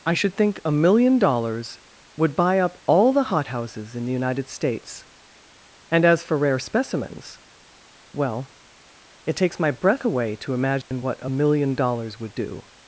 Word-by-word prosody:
I 165 Hz, +2 st, +1 dB
should 195 Hz, +2 st, 0 dB
think 210 Hz, -1 st, +1 dB
a 160 Hz, -, +1 dB
million 220 Hz, +12 st, +5 dB
dollars 115 Hz, -, 0 dB, 0.4 s
would 155 Hz, -2 st, +1 dB
buy 180 Hz, +2 st, +3 dB
up 180 Hz, -1 st, 0 dB
all 225 Hz, +9 st, +6 dB
the 270 Hz, -2 st, +2 dB
hothouses 120 Hz, -6 st, -4 dB
in 120 Hz, 0 st, -5 dB
the 125 Hz, -, -4 dB
United 130 Hz, +1 st, -3 dB
States, -, -, -5 dB, 0.9 s
and 165 Hz, 0 st, +4 dB
as 170 Hz, -1 st, +6 dB
for 155 Hz, -3 st, -1 dB
rare 140 Hz, -2 st, +2 dB
specimens, 225 Hz, -, -4 dB, 0.7 s
well, 130 Hz, -2 st, -4 dB, 0.8 s
it 160 Hz, -, -2 dB
takes 180 Hz, -2 st, 0 dB
my 155 Hz, -3 st, +2 dB
breath 195 Hz, -, +1 dB
away 120 Hz, -, -1 dB
to 130 Hz, +5 st, -5 dB
imagine 130 Hz, -1 st, -2 dB
what 130 Hz, -, -4 dB
a 130 Hz, -, -6 dB
million 145 Hz, 0 st, +1 dB
dollars 120 Hz, -4 st, -3 dB
would 110 Hz, -3 st, -11 dB
do. -, -, -7 dB
145 Hz, 165 wpm, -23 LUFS, 125-180 Hz, 0.9 s, all